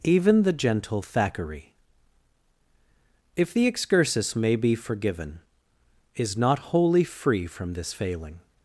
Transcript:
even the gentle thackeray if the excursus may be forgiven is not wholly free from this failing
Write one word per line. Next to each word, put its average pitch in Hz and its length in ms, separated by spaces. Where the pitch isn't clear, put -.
even 190 400
the 190 100
gentle 110 480
thackeray 90 680
if 175 200
the 240 140
excursus 165 680
may 113 220
be 117 180
forgiven 90 640
is 104 220
not 123 220
wholly 175 460
free 98 420
from 87 280
this 85 180
failing 85 500